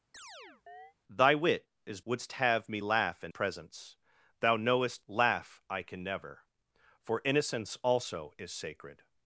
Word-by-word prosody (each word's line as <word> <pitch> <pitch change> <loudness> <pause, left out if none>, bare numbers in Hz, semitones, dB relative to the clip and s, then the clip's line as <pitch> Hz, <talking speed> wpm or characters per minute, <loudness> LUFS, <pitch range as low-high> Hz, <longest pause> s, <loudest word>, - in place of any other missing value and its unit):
Thy 130 +3 +7
wit 150 +3 +1 0.2
is; 105 -3 -10
would'st 125 +1 -5
have 115 -4 +2
me 105 -1 -4
laugh 110 +2 +1
in - - -11
presence? - - -6 0.4
Thou 115 0 +5
knowest? 125 +2 +1
Laugh 120 +4 +1
I - - -3
can 90 - -12
never, 95 -2 -7 0.6
for 115 0 -3
innocence 135 -6 +1
also 125 0 0
is - - -11
sacred. - - -11
120 Hz, 130 wpm, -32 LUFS, 110-125 Hz, 0.6 s, Thy